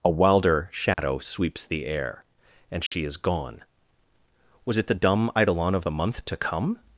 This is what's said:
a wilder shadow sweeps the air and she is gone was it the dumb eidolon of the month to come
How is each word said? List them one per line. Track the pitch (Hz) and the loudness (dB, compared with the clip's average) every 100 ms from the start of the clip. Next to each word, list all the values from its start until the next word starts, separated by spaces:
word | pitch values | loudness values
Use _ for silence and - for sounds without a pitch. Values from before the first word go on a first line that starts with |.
a | 90 | 2
wilder | 80 92 98 92 78 87 | 4 6 6 4 2 -2
shadow | - - 92 71 67 | -4 -2 -2 -2 -4
sweeps | - - 85 - - | -6 -2 -2 -2 -6
the | 80 | -6
air | 71 76 64 - _ _ _ _ _ | -4 -6 -6 -10 _ _ _ _ _
and | 87 | -8
she | - 87 | -6 -6
is | 73 71 | -6 -4
gone | 90 87 65 57 - _ _ _ _ _ _ _ _ _ | -2 -2 -4 -14 -20 _ _ _ _ _ _ _ _ _
was | - 110 | -2 -2
it | - | 0
the | |
dumb | 98 - 104 117 | 2 4 4 2
eidolon | 110 104 85 85 | 2 2 2 0
of | 92 | 0
the | 82 | -2
month | 78 87 - | -2 -2 -4
to | - - | -10 -6
come | - 82 139 233 _ | -4 -2 -4 -4 _